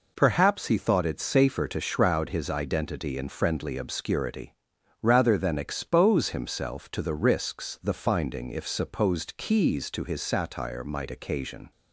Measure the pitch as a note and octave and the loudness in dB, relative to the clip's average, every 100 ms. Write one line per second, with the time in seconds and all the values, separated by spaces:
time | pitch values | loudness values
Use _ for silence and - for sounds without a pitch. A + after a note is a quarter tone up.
0 | _ - C3 C3+ F#3+ G3+ - A2 - F#2+ | _ 2 4 6 4 2 0 0 4 2
1 | E2 D2+ - C3 C3+ - C#2+ D#2+ - - | 2 -4 0 4 4 2 -4 -4 -4 2
2 | G2 D#2+ D#2 F2 D2+ D2 D2 D#2+ D#2 C#2+ | 2 2 0 -4 -2 -4 0 -2 -2 -4
3 | D2+ C2 C#2 - F2+ D#2 D2+ C2 B1+ - | -4 -4 -6 0 0 0 -2 -6 -6 -8
4 | - D#2+ B1+ B1+ - _ _ _ _ _ | -2 -2 -2 -6 -12 _ _ _ _ _
5 | A2+ B2 A#2 G2 F2 D2+ C#2+ - - E3+ | 4 6 6 4 2 -2 -4 -10 0 4
6 | G3+ G3 - C#2 A#1+ - B1+ C2+ - - | 6 4 0 -4 -6 -6 -6 -6 -8 -4
7 | E2 D2+ B2 D#2 - - - - - - | -2 2 4 2 -2 -10 -12 -6 -4 -2
8 | - F#2+ C#2+ B1+ B1 C2+ - - D#3 - | 0 0 0 -4 -6 -8 -6 -6 -6 0
9 | G#2 E2+ - - - A3 D3+ D2 - - | 0 0 -4 -12 0 2 2 0 -4 -8
10 | E2 D#2+ - G#2 E2+ - A#1+ A#1+ C2 C#2+ | -4 -6 -2 -2 -2 -4 -6 -6 -6 -6
11 | C#2 - - D2+ C2 G#1+ A1 _ _ | -6 -8 -4 -4 -4 -10 -16 _ _